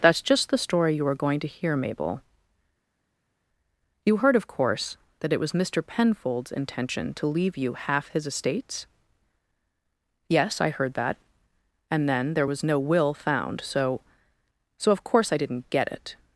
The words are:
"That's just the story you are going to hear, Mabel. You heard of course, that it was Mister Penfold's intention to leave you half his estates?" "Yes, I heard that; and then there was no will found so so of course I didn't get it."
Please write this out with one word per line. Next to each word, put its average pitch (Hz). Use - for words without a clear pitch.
"That's 165
just -
the 277
story 170
you 147
are 139
going 147
to 156
hear, 151
Mabel. 90
You 214
heard 247
of 208
course, -
that 156
it 135
was 151
Mister 175
Penfold's 131
intention 127
to -
leave 180
you 127
half 143
his 151
estates?" -
"Yes, 156
I 156
heard 131
that; 120
and 151
then 131
there 147
was 139
no 151
will 147
found 123
so 131
so -
of 190
course 220
I 151
didn't 123
get -
it." -